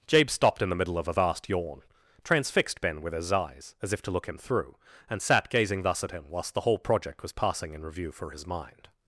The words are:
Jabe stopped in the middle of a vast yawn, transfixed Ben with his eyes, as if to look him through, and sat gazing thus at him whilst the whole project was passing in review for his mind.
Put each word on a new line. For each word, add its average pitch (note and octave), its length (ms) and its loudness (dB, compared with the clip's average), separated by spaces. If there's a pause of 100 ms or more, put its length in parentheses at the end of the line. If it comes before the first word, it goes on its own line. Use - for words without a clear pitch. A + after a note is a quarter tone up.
Jabe D#3 220 6
stopped - 320 4
in G2 80 2
the F2+ 60 2
middle F2 220 0
of E2 100 -2
a F2 60 -2
vast F2 380 2
yawn, E2+ 340 -4 (400)
transfixed - 580 0
Ben D#2 200 -2
with D#2+ 120 -6
his E2+ 180 -2
eyes, D#2+ 500 -2
as G#2 120 -2
if G2+ 100 -4
to - 80 -4
look F2+ 160 -2
him D2+ 100 -8
through, E2 400 -4 (320)
and G#2+ 120 -4
sat - 280 4
gazing G2+ 340 0
thus F2+ 200 2
at F#2+ 80 -6
him D2+ 180 -12
whilst F2 260 -6
the G2 60 0
whole A2 180 2
project - 440 -2
was - 100 -10
passing F2+ 400 -2
in D#2 100 -10
review D#2+ 280 -6
for D#2 200 -10
his D2+ 140 -14
mind. E2 440 -10 (180)